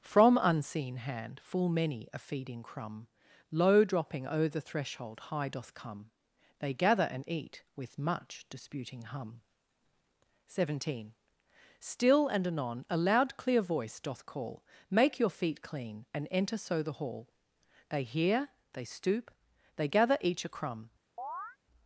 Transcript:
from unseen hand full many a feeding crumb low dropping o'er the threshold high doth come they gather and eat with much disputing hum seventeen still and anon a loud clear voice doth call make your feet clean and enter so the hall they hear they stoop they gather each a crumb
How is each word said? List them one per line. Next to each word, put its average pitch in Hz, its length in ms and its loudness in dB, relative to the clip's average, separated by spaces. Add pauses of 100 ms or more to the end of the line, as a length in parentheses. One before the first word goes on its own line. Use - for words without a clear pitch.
from 240 400 8
unseen 147 560 2
hand 120 420 -8
full 180 300 0
many 160 420 0
a 120 80 -8
feeding 127 440 -8
crumb 110 440 -10 (440)
low 190 340 8
dropping 156 400 -2
o'er 156 240 0
the 151 120 -2
threshold 127 580 -6
high 147 280 -2
doth 131 280 -8
come 107 340 -12 (480)
they 139 160 -2
gather 190 300 4
and 131 260 -2
eat - 320 -6 (140)
with 131 240 -8
much - 500 -6
disputing 127 540 -12
hum 113 400 -12 (1040)
seventeen 139 680 -4 (640)
still 277 480 4
and 196 200 -2
anon 131 420 -4
a 175 80 0
loud 214 400 2
clear 247 240 2
voice 156 380 -4
doth - 260 -8
call 120 400 -8 (240)
make 240 300 4
your 226 100 4
feet 165 320 -4
clean 113 540 -10
and 151 160 -4
enter 190 260 0
so 165 240 -2
the 147 120 -4
hall 120 360 -8 (600)
they 143 140 -2
hear 170 460 0 (240)
they 127 120 -10
stoop 214 440 -2 (460)
they 151 120 -2
gather 226 320 4
each 175 260 -2
a 175 40 -8
crumb 113 400 -8 (960)